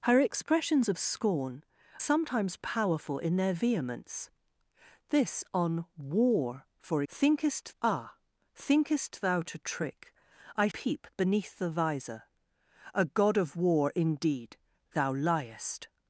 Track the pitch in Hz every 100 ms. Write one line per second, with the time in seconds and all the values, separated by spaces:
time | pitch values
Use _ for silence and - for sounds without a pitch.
0 | - 247 277 - - 320 - 302 226 175
1 | - - 220 165 131 127 _ _ _ -
2 | - 302 311 247 190 - - 226 208 160
3 | - 139 165 180 190 170 240 214 127 120
4 | - - - _ _ _ _ _ - _
5 | _ 294 220 - - 180 170 165 170 -
6 | 139 180 247 208 123 131 _ _ - 151
7 | 143 - 285 302 302 - - _ 233 151
8 | 110 - _ _ _ - - 294 294 302
9 | - - 190 180 165 - - - 156 _
10 | - _ _ _ - - 208 - 233 -
11 | - - 185 208 - - 175 160 160 143
12 | 123 113 _ _ _ _ _ _ - -
13 | 170 - 202 208 165 170 180 160 143 -
14 | 160 151 165 135 117 - _ _ _ 156
15 | 135 135 160 165 120 110 - - - _